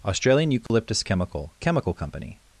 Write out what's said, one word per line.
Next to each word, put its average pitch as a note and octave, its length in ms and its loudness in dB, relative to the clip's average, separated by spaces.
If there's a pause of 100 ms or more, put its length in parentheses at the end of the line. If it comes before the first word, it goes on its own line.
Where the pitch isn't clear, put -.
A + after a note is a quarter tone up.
Australian C3 460 2
Eucalyptus A2+ 540 0
Chemical F2 560 -2
Chemical D#3 340 0
Company. - 480 -10 (180)